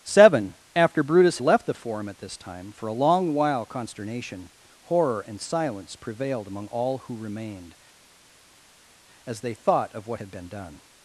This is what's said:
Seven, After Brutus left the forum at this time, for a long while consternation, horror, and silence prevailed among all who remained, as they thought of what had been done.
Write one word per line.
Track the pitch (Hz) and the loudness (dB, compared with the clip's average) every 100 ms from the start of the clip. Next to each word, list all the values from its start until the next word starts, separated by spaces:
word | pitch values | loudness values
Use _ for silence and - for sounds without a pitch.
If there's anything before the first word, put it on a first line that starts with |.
Seven, | - 196 208 131 95 - _ | 4 10 10 8 0 -10 _
After | 175 165 - | 2 2 2
Brutus | 143 170 180 - | 4 6 6 4
left | 131 233 | 2 2
the | - | 0
forum | 123 117 107 104 | -6 -6 -6 -8
at | 95 | -12
this | 95 - | -16 -14
time, | - 90 98 | -14 -14 -14
for | 107 110 | -10 -8
a | |
long | 113 147 180 175 | 0 2 4 2
while | 147 147 135 | 0 0 -2
consternation, | 110 131 113 - 104 120 - 92 85 _ - _ | -6 -10 -10 -10 -10 -8 -10 -14 -16 _ -20 _
horror, | - 175 151 107 | -2 0 2 -2
and | 104 101 | -6 -14
silence | - 165 156 101 85 - | -6 -4 -4 -8 -14 -14
prevailed | - 110 135 127 98 | -14 -8 -6 -6 -8
among | 101 104 | -12 -10
all | 120 123 131 | -6 -4 -6
who | - | -10
remained, | 113 110 104 110 98 85 - - _ _ _ _ _ _ _ _ _ _ _ _ - | -12 -10 -10 -10 -14 -18 -20 -20 _ _ _ _ _ _ _ _ _ _ _ _ -18
as | - 113 | -12 -8
they | 123 | -8
thought | 107 - 165 107 | -2 0 0 -2
of | 113 107 | -10 -10
what | 113 | -10
had | 101 | -10
been | 92 87 | -14 -14
done. | 104 90 71 _ _ | -14 -14 -18 _ _